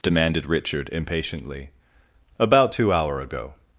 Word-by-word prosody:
demanded 80 -1 +1
Richard - - -2
impatiently. 80 -4 -6 0.7
"About 130 +4 +5
two 110 -4 +1
hour 75 -5 0
ago." 65 -1 -10
80 Hz, 110 wpm, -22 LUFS, 70-85 Hz, 0.7 s, About